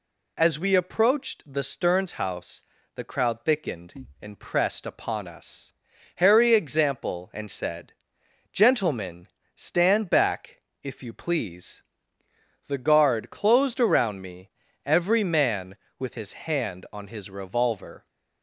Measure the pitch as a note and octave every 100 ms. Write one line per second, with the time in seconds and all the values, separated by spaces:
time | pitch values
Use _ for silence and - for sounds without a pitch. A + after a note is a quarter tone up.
0 | _ _ _ - E3 D3 G3 F#3 F3+ -
1 | A3+ D4 - - - C#3 C3+ - F3 F#3
2 | F#3+ - F#2+ F2+ - - _ _ _ -
3 | A#2+ - B2 A2+ - D3+ - F2 F2 -
4 | C3 - G#2+ G2+ - D3+ G#2+ - A2 -
5 | - A2 F#2 E2 - - - _ _ _
6 | - - F#3 G#3+ A#3+ A3 C#3+ D3+ D3 C3+
7 | A2 F2 F2+ - G#2+ - F#2+ E2+ - _
8 | _ _ _ _ _ - A3 C4 F#3+ B2
9 | F#2+ E2+ F2 _ _ - - F3 F3 G#3+
10 | F#3+ D#3 G#2 F2+ - - _ _ C#3 -
11 | A#2+ A2 - F3 G#2 F2 - - _ _
12 | _ _ _ _ _ _ - C#3 B2+ D3+
13 | C#3+ A2+ G#2+ - G#3 B3 C#4 - A3+ D3+
14 | A#2 G2 F#2+ F2+ F#2+ _ _ _ C3+ E3
15 | E3+ A3+ F#3+ D#3+ C3 G#2 F#2 F#2+ _ _
16 | B2+ - G#2 - - D3+ G#2+ F#2 - G#2
17 | G2+ A2 G2 G2 F#2+ A#2 B2 G2+ F2+ F2
18 | _ _ _ _